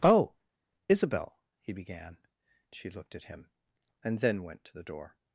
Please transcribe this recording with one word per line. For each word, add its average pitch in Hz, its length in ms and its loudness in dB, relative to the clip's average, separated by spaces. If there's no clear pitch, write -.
"Oh! 196 320 6
Isabel" 110 560 2
he 104 140 -10
began; 87 420 -12
she - 200 -12
looked 92 240 -16
at - 160 -16
him, 80 200 -18
and 113 160 -2
then 104 240 2
went 82 220 -14
to - 80 -20
the 87 100 -14
door. 76 380 -14